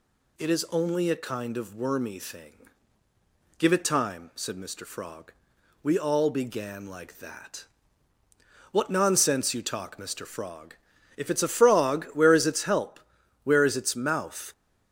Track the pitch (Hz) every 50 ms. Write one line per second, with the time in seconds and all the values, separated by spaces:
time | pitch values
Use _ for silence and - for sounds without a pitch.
0 | _ _ _ _ _ _ _ _ 156 156 165 160 - - - 165 170 175 170 180
1 | 175 170 160 156 - - 131 123 120 117 113 120 113 95 98 110 123 131 139 135
2 | 123 110 98 90 - - - 87 80 78 _ _ - - _ _ _ _ _ _
3 | _ _ _ _ _ _ _ _ _ _ _ _ 160 165 180 175 175 - 151 143
4 | 120 104 92 85 85 82 _ - - - 98 92 95 90 - - - - - -
5 | 95 85 80 80 - - _ _ _ _ _ _ _ _ _ _ _ 143 165 190
6 | 156 147 147 151 151 151 127 135 127 120 - 110 104 101 101 98 101 98 92 90
7 | 85 82 - - 92 82 76 - - - - - - _ _ _ _ _ _ _
8 | _ _ _ _ _ _ _ _ _ _ _ - - - - 202 - - 180 190
9 | 196 196 190 - - 156 139 131 127 - - 120 107 - - 107 92 85 - -
10 | 101 - - - 95 - - - 104 90 85 78 78 82 - _ _ _ _ _
11 | _ _ _ - 143 - 165 - 175 160 - - 233 240 220 175 143 131 139 160
12 | 160 - - 147 156 160 165 156 135 156 147 - - 190 202 151 101 - - -
13 | _ _ _ _ _ _ _ _ _ 135 147 143 143 139 120 127 - - - 120
14 | 123 147 160 147 95 82 - - - - - _ _ _ _ _ _ _